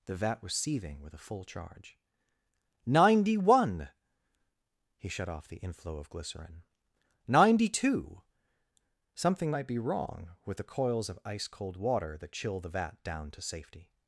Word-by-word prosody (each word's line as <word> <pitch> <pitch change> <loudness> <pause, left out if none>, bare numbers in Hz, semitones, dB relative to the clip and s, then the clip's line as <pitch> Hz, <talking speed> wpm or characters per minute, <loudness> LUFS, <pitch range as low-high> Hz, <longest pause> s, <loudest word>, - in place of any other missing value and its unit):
The 95 - -7
vat 110 +4 -3
was 90 - -7
seething 90 - -3
with 75 +2 -18
a 80 - -18
full 105 -4 -10
charge. - - -15 0.9
Ninety 210 - +6
one! 185 - +5 1.1
He - - -11
shut 90 - -6
off 80 -1 -11
the - - -16
inflow 85 -3 -10
of 75 0 -14
glycerin. 85 0 -12 0.6
Ninety 220 - +7
two! 260 +6 -1 0.9
Something 175 -3 0
might 140 -2 -4
be 120 -2 -4
wrong 85 -6 -5
with 100 -1 -8
the 105 - -8
coils 120 -6 -2
of 95 - -11
ice 105 -1 -6
cold 95 -3 -10
water 95 -7 -2
that - - -16
chill 95 -1 -6
the 90 - -11
vat - - -7
down 75 -2 -9
to - - -19
safety. 85 +2 -10
100 Hz, 160 wpm, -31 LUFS, -, 1.1 s, Ninety